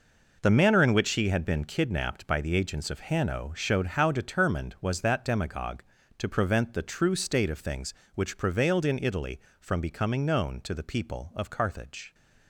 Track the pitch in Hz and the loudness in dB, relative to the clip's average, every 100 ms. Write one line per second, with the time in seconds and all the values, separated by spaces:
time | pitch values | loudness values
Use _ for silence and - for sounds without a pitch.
0 | _ _ _ _ 104 113 202 208 139 107 | _ _ _ _ 4 6 6 6 6 4
1 | - - 104 92 80 78 73 - 151 80 | 4 0 2 2 2 0 0 -2 0 0
2 | 64 - - 76 76 90 95 76 - - | -2 -6 -2 0 2 0 0 -4 -6 -8
3 | - 165 113 64 65 78 - 98 87 139 | -2 0 0 -2 -8 -6 0 2 2 0
4 | 160 131 - - 185 78 64 - 92 87 | 0 0 -4 0 2 0 -4 -4 -4 0
5 | 113 127 - 113 76 69 62 62 _ _ | 0 0 0 -2 -2 -4 -8 -10 _ _
6 | _ - 98 - 92 113 120 101 - - | _ -8 -2 0 2 2 2 -4 -6 0
7 | 175 185 - 135 95 76 - 69 67 - | 0 0 0 0 0 -2 -6 -6 -8 -12
8 | _ - 95 - 101 90 147 185 156 135 | _ -4 -4 -2 -2 2 2 2 0 0
9 | 123 95 65 64 _ _ - 90 82 - | -2 -2 -6 -8 _ _ -4 -2 -2 -2
10 | 107 127 147 147 76 65 - 78 - 120 | -2 0 0 0 -2 -6 -6 -8 -4 -4
11 | - 64 64 - 101 - 110 - 60 - | -4 -8 -8 -8 -8 -4 -4 -4 -14 -16
12 | - _ _ _ | -18 _ _ _